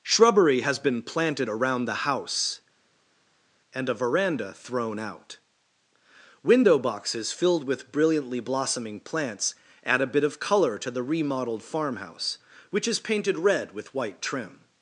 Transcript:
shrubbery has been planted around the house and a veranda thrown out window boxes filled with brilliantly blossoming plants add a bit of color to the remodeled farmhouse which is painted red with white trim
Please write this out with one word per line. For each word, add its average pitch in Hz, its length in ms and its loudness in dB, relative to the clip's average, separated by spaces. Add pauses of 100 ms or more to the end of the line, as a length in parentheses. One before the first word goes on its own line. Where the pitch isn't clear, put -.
shrubbery 190 580 6
has 135 180 0
been 123 220 0
planted 143 460 -2
around 123 380 -2
the 110 200 -4
house - 540 -4 (1160)
and 131 140 -2
a 123 60 -2
veranda 123 580 0
thrown 113 460 -6
out 101 400 -10 (1040)
window 202 360 6
boxes 113 540 -4
filled 175 340 0
with 127 260 -4
brilliantly 143 500 0
blossoming 120 580 -4
plants 131 560 -6 (300)
add 127 160 2
a 135 60 2
bit 135 160 2
of 147 160 -4
color 165 400 2
to 127 120 -8
the 123 120 -4
remodeled 131 600 -2
farmhouse 120 760 -6 (320)
which 202 160 -2
is 226 120 -2
painted 208 380 -2
red 156 360 2
with 104 200 -10
white 120 280 -4
trim 104 420 -8 (180)